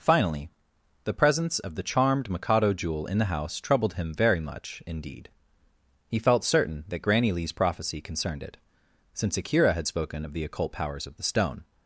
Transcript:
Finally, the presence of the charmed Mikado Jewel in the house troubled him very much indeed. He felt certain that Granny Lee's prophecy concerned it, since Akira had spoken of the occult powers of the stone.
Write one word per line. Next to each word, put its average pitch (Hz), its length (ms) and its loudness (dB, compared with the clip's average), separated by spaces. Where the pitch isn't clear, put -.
Finally, 85 480 2
the 107 100 -2
presence 151 460 2
of 85 160 -8
the 90 80 -4
charmed 135 440 0
Mikado 104 460 2
Jewel 80 320 -2
in 98 140 0
the 110 60 2
house 78 340 -4
troubled 110 340 2
him 80 220 -4
very 110 240 4
much 71 480 -10
indeed. 73 420 -8
He 113 100 -2
felt 120 260 4
certain 78 440 0
that 85 160 -6
Granny 110 280 4
Lee's 85 200 -2
prophecy 85 500 -2
concerned 76 400 -6
it, - 160 -12
since - 240 -2
Akira 123 360 2
had 80 140 -2
spoken 78 400 -4
of 76 120 -8
the 80 100 -2
occult 78 260 -2
powers 71 360 -6
of - 100 -16
the - 60 -12
stone. 73 420 -2